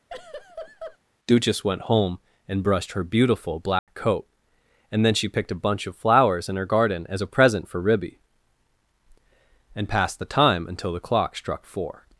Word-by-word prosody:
Duchess 120 -2 +3
went 95 -3 -2
home 100 -6 +1 0.3
and 95 -1 -3
brushed 100 -2 0
her 95 - -4
beautiful 110 -4 +1
black 95 +1 -3
coat; - - -2 0.6
and 110 +1 +2
then 110 - +5
she 105 0 +1
picked 105 -1 -4
a 85 -3 -9
bunch 105 -1 -1
of 95 -1 -10
flowers 115 -6 +4
in 95 - -4
her 95 0 -4
garden 100 -5 +1
as 95 +1 -5
a 100 - -3
present 125 -9 +4
for 90 - -6
Ribby; 100 -1 0 1.6
and - - -5
passed - - 0
the - - -8
time 85 -2 +3
until 90 0 -7
the 90 - -6
clock - - -1
struck - - -7
four. - - -9
95 Hz, 165 wpm, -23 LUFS, 90-110 Hz, 1.6 s, then